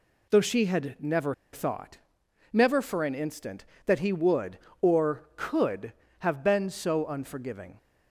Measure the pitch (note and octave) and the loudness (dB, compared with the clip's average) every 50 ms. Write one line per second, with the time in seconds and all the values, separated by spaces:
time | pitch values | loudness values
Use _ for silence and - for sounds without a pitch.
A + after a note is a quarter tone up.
0 | _ _ _ _ _ _ - G#3 G3 - - A#3+ A3 F3+ F#3 E3 C#3 C3+ B2 - | _ _ _ _ _ _ 4 4 4 4 2 2 2 2 0 -2 -2 -4 -10 -8
1 | D3 D3+ D#3+ E3 C#3+ D3 B2+ _ _ _ - - - C#3+ G#2+ F#2+ - - - - | -4 0 0 0 0 -2 -4 _ _ _ -12 -4 -4 -4 -4 -4 -10 -16 -20 -20
2 | _ _ _ _ _ _ _ _ _ _ - G#3+ A#3+ B3 C#4+ C#4 - - - F3 | _ _ _ _ _ _ _ _ _ _ 2 4 4 4 4 0 -2 -2 -2 -2
3 | D#3 C#3+ C3 C3+ D3+ D3+ - - - A2+ F#2+ G2 - - - _ _ - F#3+ C3 | -2 -2 -2 -4 -6 -6 -8 -10 -12 -12 -12 -12 -16 -20 -20 _ _ 0 2 2
4 | E3+ G3+ F#3+ E3 D#3+ F3+ E3+ B2+ G2+ F#2 F#2 - - - - _ - F3 E3+ D#3+ | 2 -2 0 2 4 4 4 2 0 -6 -10 -14 -20 -20 -4 _ 4 4 6 6
5 | D#3 D3+ D3+ - - _ _ - - - - D#4+ A#3+ B2+ G2 F#2+ G2+ A2+ _ _ | 4 2 -2 -4 -10 _ _ -12 -8 -4 0 0 0 0 0 -6 -10 -14 _ _
6 | _ _ _ _ - F3+ D3+ C3+ C3+ G3+ G3+ G3+ F#3+ F#3+ F3+ - - F#3 D#3+ D#3+ | _ _ _ _ -2 -2 -2 0 2 2 2 2 0 -4 -6 -4 -2 0 0 0
7 | D3+ D3 D3 C#3 C3 - - C3+ B2 C3 A2 F#2+ F#2+ F2+ F#2+ G#2+ _ _ _ _ | 0 -2 -4 -8 -8 -8 -10 -10 -8 -8 -10 -10 -12 -16 -18 -20 _ _ _ _
8 | _ _ | _ _